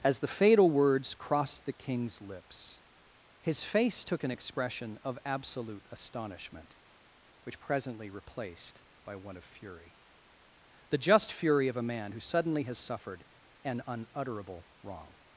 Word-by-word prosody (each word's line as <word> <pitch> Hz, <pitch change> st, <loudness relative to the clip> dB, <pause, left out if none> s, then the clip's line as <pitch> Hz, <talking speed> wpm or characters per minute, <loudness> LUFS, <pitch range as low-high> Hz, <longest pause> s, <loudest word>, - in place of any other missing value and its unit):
As 135 Hz, -1 st, +4 dB
the -, -, -2 dB
fatal 200 Hz, -3 st, +8 dB
words 140 Hz, -2 st, +4 dB
crossed 145 Hz, -1 st, -1 dB
the 140 Hz, -, -4 dB
king's 120 Hz, -5 st, -5 dB
lips, 100 Hz, -3 st, -12 dB, 0.6 s
his 160 Hz, -2 st, 0 dB
face 220 Hz, 0 st, +2 dB
took 175 Hz, -4 st, -3 dB
an 135 Hz, -, -1 dB
expression 120 Hz, -3 st, -5 dB
of 130 Hz, -2 st, -5 dB
absolute 125 Hz, -6 st, -5 dB
astonishment, -, -, -9 dB, 0.7 s
which -, -, -12 dB
presently 125 Hz, -7 st, -4 dB
replaced 100 Hz, 0 st, -10 dB, 0.2 s
by 100 Hz, -, -11 dB
one 95 Hz, -1 st, -13 dB
of 90 Hz, -, -17 dB
fury, -, -, -18 dB, 0.9 s
the 150 Hz, -, +1 dB
just 200 Hz, +9 st, +6 dB
fury 145 Hz, -5 st, +3 dB
of 125 Hz, -, -4 dB
a 125 Hz, -, -2 dB
man 115 Hz, -4 st, -4 dB
who 115 Hz, -, -10 dB
suddenly 165 Hz, +1 st, +1 dB
has 125 Hz, -3 st, -6 dB
suffered -, -, -6 dB, 0.4 s
an 130 Hz, -3 st, -4 dB
unutterable 115 Hz, -7 st, -8 dB, 0.2 s
wrong. -, -, -14 dB
130 Hz, 140 wpm, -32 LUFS, 110-145 Hz, 0.9 s, fatal